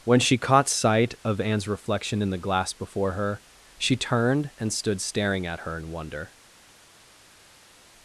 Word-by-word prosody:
When 120 +1 +6
she 125 0 +5
caught 135 +4 +5
sight 115 0 +3
of 110 -4 -1
Anne's 105 -1 -1
reflection 105 +1 -2
in 100 - -1
the 95 - -3
glass 95 +1 -1
before 95 0 -4
her, 100 +1 -4 0.3
she 130 - +3
turned 125 +4 +1
and 110 -3 -3
stood 105 -2 -1
staring 100 -2 -1
at 85 0 -6
her 80 0 -8
in 80 0 -11
wonder. 80 -2 -10
105 Hz, 155 wpm, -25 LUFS, 95-115 Hz, 0.3 s, When